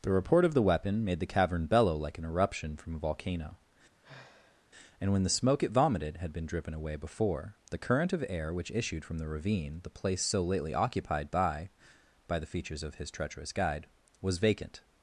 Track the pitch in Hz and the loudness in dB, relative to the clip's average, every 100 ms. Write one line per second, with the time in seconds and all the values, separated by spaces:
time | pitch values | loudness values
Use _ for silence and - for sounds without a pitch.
0 | - 95 - 170 175 143 98 82 101 104 | 4 2 6 6 6 4 6 4 2 0
1 | 104 87 90 101 90 85 80 113 104 78 | 0 0 0 4 4 4 4 4 4 2
2 | 76 - 82 85 98 - 78 76 - 80 | -4 -6 -4 2 0 0 -8 -8 -8 -4
3 | 80 76 95 87 76 - _ _ - _ | -2 -2 -4 -6 -6 -12 _ _ -20 _
4 | - - - - _ _ _ - - _ | -20 -20 -20 -20 _ _ _ -20 -20 _
5 | 98 98 95 - 123 143 - 113 151 117 | 2 4 4 2 2 2 2 4 4 2
6 | 76 78 87 80 80 85 80 78 78 76 | -2 -6 -6 -6 -4 -4 -4 -6 -6 -6
7 | 82 - 110 73 104 - _ 82 - 127 | -8 -2 0 0 -6 -18 _ -10 0 0
8 | 180 180 135 87 78 87 82 - - 80 | 2 -2 -4 -4 -2 -4 -2 -4 -4 -6
9 | - 82 78 78 92 104 71 82 - - | -6 -6 -4 -4 0 -2 -2 -10 -12 -6
10 | 98 92 - 101 87 95 78 73 120 - | -2 -2 0 0 2 0 0 0 0 -2
11 | - 76 73 87 92 73 - _ - - | -2 -4 0 0 2 0 -10 _ -20 -20
12 | _ _ - 82 78 90 - 76 76 - | _ _ -4 -4 -2 -6 -6 -8 -8 -8
13 | 76 - 73 - 80 - 87 76 - _ | -12 -6 -8 -6 -8 -2 0 -2 -8 _
14 | _ _ 95 87 110 101 - - _ _ | _ _ -2 4 4 2 -4 -14 _ _